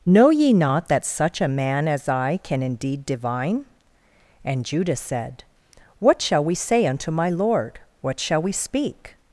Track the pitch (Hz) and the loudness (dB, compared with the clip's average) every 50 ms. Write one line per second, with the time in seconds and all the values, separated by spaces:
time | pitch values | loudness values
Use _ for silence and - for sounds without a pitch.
0 | _ 175 180 208 247 294 320 302 302 277 233 185 156 139 135 160 - - 147 127 | _ 6 6 8 8 6 6 4 4 4 6 4 4 4 2 0 0 0 0 0
1 | - - - - 156 170 - - 196 143 135 139 135 135 135 143 151 160 147 139 | 0 -4 -2 -2 -2 -2 0 -2 -2 -2 0 -2 -2 0 0 0 0 0 -2 -2
2 | - - 131 131 127 135 165 185 - - 147 135 131 131 127 117 - 135 139 139 | -2 -2 -2 0 0 -2 -4 -4 -4 -4 -4 -2 -2 -4 -4 -4 -4 -6 -6 -6
3 | 139 - 135 117 120 120 123 123 127 165 214 277 277 _ _ _ _ _ _ _ | -4 -6 -6 -4 -4 -4 -4 -2 -2 -2 -4 -4 -6 _ _ _ _ _ _ _
4 | _ _ _ _ _ _ _ _ - 135 135 131 120 - - 160 190 180 143 - | _ _ _ _ _ _ _ _ -6 -4 -4 -4 -4 -4 -2 -2 -2 -2 -4 -4
5 | - - 135 120 113 123 123 - - _ _ _ _ _ _ - _ _ _ _ | -4 -6 -6 -6 -6 -8 -12 -18 -20 _ _ _ _ _ _ -20 _ _ _ _
6 | 202 262 339 - - - 185 151 147 165 180 - - - 233 240 220 139 131 151 | 2 2 2 2 0 0 0 0 2 0 -2 -4 0 0 2 2 2 2 0 -2
7 | - - 160 165 165 180 175 170 202 226 233 160 110 117 - - - _ _ _ | -4 -4 -2 -2 -2 -2 0 0 0 0 0 0 -2 -4 -10 -18 -20 _ _ _
8 | - 135 131 - - - 170 156 165 196 185 - - - - 277 294 208 - _ | -6 -6 -6 -6 -4 -2 -2 0 0 -2 -4 -4 -6 -4 -4 -4 -4 -4 -6 _
9 | - - - _ _ _ | -20 -20 -20 _ _ _